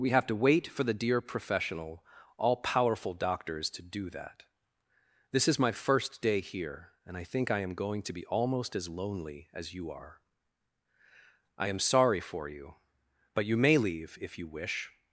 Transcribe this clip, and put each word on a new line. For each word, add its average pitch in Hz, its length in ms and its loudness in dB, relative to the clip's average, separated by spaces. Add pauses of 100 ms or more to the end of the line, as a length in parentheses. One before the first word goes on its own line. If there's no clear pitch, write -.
"We 131 80 2
have 123 160 6
to 113 100 0
wait 135 300 6
for - 180 -4
the 117 120 2
dear 120 260 2
professional, 85 800 -4 (320)
all 123 200 4
powerful 117 580 2
doctors 87 560 -2
to - 140 -10
do 92 260 -6
that. - 360 -14 (840)
This - 180 2
is 147 120 2
my 123 120 6
first - 520 0
day 107 180 4
here, 85 520 -8 (120)
and 87 100 -10
I 87 80 -6
think 127 280 -2
I 104 80 2
am 92 160 -4
going 104 280 -4
to - 80 -8
be 87 140 -8
almost 123 500 -2
as 87 140 -4
lonely 85 640 -8
as 87 220 -10
you 85 160 -8
are." 67 320 -16 (1300)
"I 98 120 -4
am 98 160 -4
sorry 127 400 4
for 78 260 -8
you, 71 280 -14 (600)
but 107 100 0
you 110 120 2
may 143 200 6
leave 82 440 0
if - 180 -8
you 85 80 -8
wish. - 460 -6 (200)